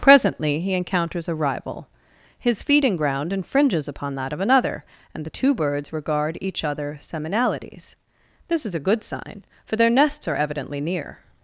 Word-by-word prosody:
Presently 195 - +7
he 190 +1 -1
encounters 175 -2 -1
a 165 - -1
rival. 145 -3 -3 0.5
His 240 -4 0
feeding 285 - +4
ground 150 +3 -1
infringes 195 - +2
upon 140 -1 -6
that 135 +1 -4
of 150 - -5
another, 255 +6 +3 0.3
and - - -7
the - - -10
two 275 +2 +3
birds 145 - -2
regard 155 0 -2
each 190 -3 -3
other 145 0 -3
seminalities. 175 +10 -3 0.5
This 330 -7 0
is 195 - -4
a 165 - -1
good 210 +8 +1
sign, 205 -1 -7 0.2
for 220 - -2
their 230 +1 +5
nests 290 +4 +3
are 150 - 0
evidently 150 -1 -3
near. 165 +1 -4
170 Hz, 170 wpm, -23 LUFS, 150-230 Hz, 0.5 s, Presently